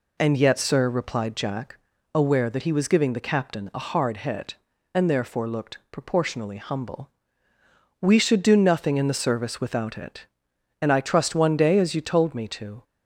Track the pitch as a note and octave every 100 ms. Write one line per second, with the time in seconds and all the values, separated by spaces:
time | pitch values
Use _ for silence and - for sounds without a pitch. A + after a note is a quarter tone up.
0 | _ _ D3+ C#3 C#3 C3 - C#3 B2+ B2
1 | - B2 A2+ G#2+ A2 G2+ C3+ - _ _
2 | _ D#3 C#3+ C#3 A#2+ B2 E3+ D3 C#3 E3+
3 | C#3 A#2+ - D3 - G#2+ G2+ - - F3
4 | B2+ G#2 C#3+ G2+ - - _ _ _ F#3
5 | F3+ C3+ A#2+ B2 A2+ A2+ - - _ -
6 | - F3+ D#3+ B2 G#2 G2+ - C3+ A2+ -
7 | C#3 _ _ _ _ _ _ _ _ _
8 | F#3 A3 - A3 G3 G#3 F#3 E3 D#3+ C#3
9 | C#3 C#3 - A#2 A#2 - B2 B2 A2 -
10 | F2 - - _ _ _ _ _ D3+ C3+
11 | - E3+ - E3 D#3+ D#3 D#3 G3 F3 D#3+
12 | - E3+ E3 C3 A2 - G#2 G#2+ _ _